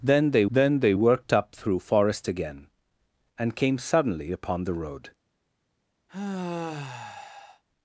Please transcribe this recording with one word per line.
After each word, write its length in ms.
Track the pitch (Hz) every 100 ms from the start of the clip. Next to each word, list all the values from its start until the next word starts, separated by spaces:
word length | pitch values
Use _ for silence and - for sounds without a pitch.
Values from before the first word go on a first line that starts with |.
Then 280 | 127 143 151
they 140 | 131 101
then 300 | 123 139 143
they 140 | 120
worked 420 | 98 113 123 -
up 200 | 110 -
through 260 | - 110 92
forest 480 | - 107 104 101 -
again 400 | 90 78 71 71 _ _ _ _ _ _ -
and 180 | 117 -
came 220 | 135 131
suddenly 540 | - 165 139 80 73
upon 320 | 92 - 90
the 100 | 90
road. 360 | 85 76 69 64 _ _ _ _ _ _ _ _ _ _ 185 202 190 175 170 165 151 139 120 110 104 - - - - _ _